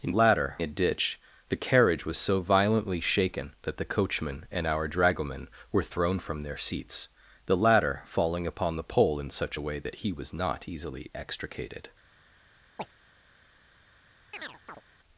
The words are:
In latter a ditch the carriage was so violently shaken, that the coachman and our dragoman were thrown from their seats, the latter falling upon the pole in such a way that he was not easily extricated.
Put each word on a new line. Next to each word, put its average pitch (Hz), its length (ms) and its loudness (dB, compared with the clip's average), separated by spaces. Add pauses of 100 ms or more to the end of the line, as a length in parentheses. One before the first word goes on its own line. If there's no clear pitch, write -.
In - 100 -2
latter 92 500 4
a 82 60 0
ditch 80 540 0 (280)
the - 60 0
carriage 107 500 4
was 80 140 -2
so 98 220 2
violently 98 580 4
shaken, 82 640 0
that - 140 -4
the - 80 -4
coachman 80 680 -2
and 85 160 -2
our 78 220 0
dragoman 78 600 0 (220)
were 95 140 2
thrown 90 340 0
from 76 240 -6
their 71 140 -6
seats, - 520 -4 (380)
the 95 100 4
latter 92 480 4
falling 87 400 0
upon 85 300 -2
the 80 80 -4
pole 78 380 2
in 69 100 -6
such - 280 -2
a 73 60 -6
way 73 160 -4
that - 180 -8
he 98 180 -4
was 71 180 -8
not 80 380 -4
easily 76 440 -10
extricated. - 760 -8 (3250)